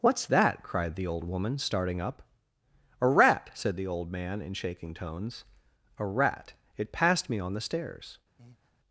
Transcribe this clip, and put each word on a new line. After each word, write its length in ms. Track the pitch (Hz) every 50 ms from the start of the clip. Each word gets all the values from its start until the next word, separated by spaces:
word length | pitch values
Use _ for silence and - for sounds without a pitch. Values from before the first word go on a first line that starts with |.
"What's 240 | - 240 269 - -
that?" 400 | - 127 165 214 143 95 - -
cried 320 | - - 92 85 85 80
the 100 | 92 92
old 200 | 87 82 85 82
woman, 320 | 87 92 92 95 110 139
starting 420 | 139 - - - 95 92 90 90 90
up. 220 | 87 113 147 - - _ _ _ _ _ _ _ _ _ _ _ _ _ _ _
"A 60 | 127
rat," 420 | 127 139 175 240 254 - - - - -
said 220 | - - 110 87
the 120 | 92 95
old 240 | 92 87 87 87 85
man 300 | 90 90 90 90 98 104
in 120 | 78 87 98
shaking 400 | - - 90 87 - - 82 80
tones 500 | - 92 82 80 87 101 117 - - - - - _ _ _ _ _ _ _ _
"a 80 | - 107
rat. 480 | 98 98 120 139 120 - - - - - _ _ _ _
It 160 | - 107 -
passed 380 | - - 165 170 185 - - -
me 100 | 120 104
on 140 | 90 92 98
the 140 | 107 -
stairs." 520 | - - 165 160 107 - - - - - _ _ _ _ _ 117 120 123 _ _ _ _ _ _ _